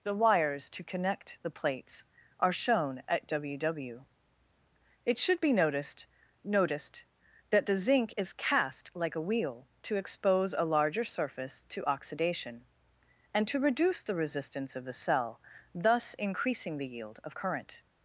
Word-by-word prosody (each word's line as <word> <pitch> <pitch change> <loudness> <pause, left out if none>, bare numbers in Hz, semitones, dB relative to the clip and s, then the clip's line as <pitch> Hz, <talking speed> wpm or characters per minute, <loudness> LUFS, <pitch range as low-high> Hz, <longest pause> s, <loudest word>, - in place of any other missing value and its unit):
The 205 0 -2
wires 160 -11 +4
to 180 - -8
connect 185 +3 -4
the 170 - -5
plates 130 -3 -3 0.3
are 185 - +4
shown 160 - +1
at 170 - -1
W 145 -2 -3
W. 135 -5 -5 1.0
It 240 0 +2
should 365 +4 +5
be 310 -5 +3
noticed 145 -8 +1 0.4
noticed 195 - +1 0.5
that 210 -1 +4
the 200 - +2
zinc 230 +4 +3
is 195 -3 -2
cast 130 +5 0
like 165 -2 -3
a 160 -1 -4
wheel 145 - -2
to 215 - -2
expose 195 -1 +2
a 170 - +1
larger 155 +6 +2
surface 135 - 0
to - - -2
oxidation, 140 -4 -2 0.7
and 210 +1 +2
to 280 +5 +1
reduce 310 +6 +3
the 210 - -3
resistance 145 -5 -2
of 130 -1 -8
the 130 - -8
cell, 115 -2 +1 0.3
thus 225 +7 +5
increasing 200 -3 -2
the 140 -2 -6
yield 115 -3 -11
of - - -12
current. - - -5
170 Hz, 150 wpm, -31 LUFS, 140-210 Hz, 1.0 s, should